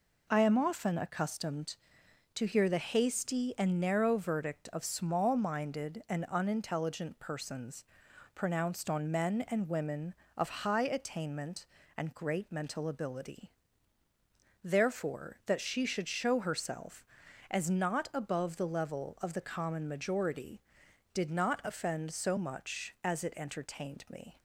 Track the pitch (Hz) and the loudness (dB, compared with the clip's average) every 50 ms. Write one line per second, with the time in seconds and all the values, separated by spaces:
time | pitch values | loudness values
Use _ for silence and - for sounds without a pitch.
0 | _ _ _ _ _ _ 220 214 220 214 214 247 277 349 349 - - 196 175 160 | _ _ _ _ _ _ 6 8 8 8 8 6 6 4 0 0 0 0 0 0
1 | 156 - - - 156 147 - - - 156 143 147 151 - - _ _ _ - - | -2 -4 0 -2 -2 -2 -2 -4 -4 -4 -4 -4 -6 -8 -10 _ _ _ -20 -20
2 | _ - _ _ _ _ _ - 226 208 - 220 196 185 180 165 - - - 220 | _ -20 _ _ _ _ _ -2 -2 4 6 6 6 6 4 2 0 4 4 4
3 | 233 254 - - - - 254 254 247 247 - - 196 190 180 175 175 180 196 208 | 4 4 2 -2 -2 0 0 0 0 0 0 2 4 4 4 4 4 4 4 4
4 | 220 226 233 214 175 175 160 156 147 151 147 _ _ - - 165 - - - - | 6 6 4 4 2 0 0 0 0 -4 -6 _ _ -8 -8 -6 -4 -4 -4 -2
5 | 180 165 170 175 196 233 269 247 214 175 151 147 147 147 143 156 147 151 160 226 | 0 0 2 4 4 4 4 4 2 0 0 -2 -4 -4 -4 -4 -4 -4 -6 -10
6 | - - 190 170 170 - 196 180 185 202 214 226 208 - 180 160 160 160 160 - | -6 -4 -2 -2 -2 0 0 0 2 2 0 0 0 0 0 0 0 0 -2 -4
7 | 175 151 - _ - - 151 139 - - 139 131 120 117 - - - _ - - | -6 -8 -8 _ -8 -8 -6 -6 -6 -8 -6 -8 -8 -10 -12 -14 -18 _ -20 -20
8 | - - - - - - _ - 196 180 175 165 170 175 175 - - - 156 151 | -20 -20 -20 -20 -20 -20 _ -2 0 2 2 2 2 0 -2 -4 -2 0 0 0
9 | 151 156 160 165 165 175 202 226 254 - 233 220 196 156 170 160 151 151 147 147 | 0 0 2 2 2 2 2 0 0 0 0 -2 0 0 0 0 0 0 -2 -4
10 | 156 175 - _ - _ _ - - - - - - 208 208 220 247 269 - 269 | -6 -8 -10 _ -20 _ _ -2 -2 -2 -2 -4 0 2 2 2 2 2 0 -4
11 | - - - 170 160 151 143 147 143 156 180 - - _ - - - _ _ - | -4 -6 -6 -4 -4 -2 -4 -4 -4 -6 -8 -10 -14 _ -20 -20 -20 _ _ -6
12 | 156 160 - - 170 147 156 180 208 _ 170 151 151 147 - 156 151 160 151 - | -6 -6 -6 -4 -2 0 0 -2 -2 _ -4 -4 -4 -4 -4 -4 -4 -4 -4 -4
13 | 160 135 127 131 139 - - - - - _ _ _ _ _ _ _ _ _ _ | -6 -6 -6 -8 -10 -10 -12 -14 -16 -20 _ _ _ _ _ _ _ _ _ _
14 | _ _ _ _ _ _ _ _ _ _ _ _ - 175 170 196 220 254 240 - | _ _ _ _ _ _ _ _ _ _ _ _ -4 4 6 6 6 6 2 -2
15 | - 151 135 135 139 - - - _ - 190 - - - - 254 254 240 - - | -4 -4 -4 -4 -10 -12 -14 -10 _ 0 2 2 2 -2 -2 0 -2 0 -2 -4
16 | 180 - - - - 240 247 254 196 180 156 - - - 127 - - - - - | -4 -4 -4 0 2 2 2 4 2 0 -2 -2 -2 -4 -6 -6 -8 -14 -14 -18
17 | _ _ - - - - - - - - - 190 156 165 185 185 185 180 202 277 | _ _ -20 -20 -20 -20 -20 -20 -8 0 0 0 2 2 2 4 2 2 2 0
18 | - - - 277 214 - 190 170 180 175 165 - 190 165 165 165 160 151 156 139 | -2 0 -4 -4 -2 0 0 0 0 -2 0 -2 -2 0 0 0 0 0 -2 -6
19 | 139 - - - - 175 160 185 - - - - 165 165 160 160 156 151 147 139 | -6 -8 -6 -6 -6 -4 -4 -6 -6 -4 -4 -2 -2 -2 -2 -2 -4 -4 -4 -4
20 | - - 185 196 196 170 139 135 120 - - - _ _ _ - - - - _ | -2 0 0 2 2 0 0 -2 -8 -12 -14 -16 _ _ _ -20 -20 -20 -20 _
21 | _ _ _ 190 175 151 165 175 180 208 285 - - 214 - - - 175 160 156 | _ _ _ -2 -2 0 2 2 2 2 2 -2 -4 -8 -6 -2 -2 0 0 0
22 | 156 160 - - - 190 185 196 180 139 131 - _ - - - - - - _ | -2 -4 -6 -2 0 0 2 2 0 -4 -6 -8 _ -8 -8 -8 -8 -10 -12 _
23 | - 180 170 156 - 165 - - 156 139 - 151 135 - - - 147 139 139 - | -2 -2 -2 0 -2 -4 -4 -6 -8 -6 -6 -8 -8 -8 -8 -8 -8 -8 -8 -12
24 | - - - 50 50 - - _ | -14 -14 -14 -14 -14 -16 -18 _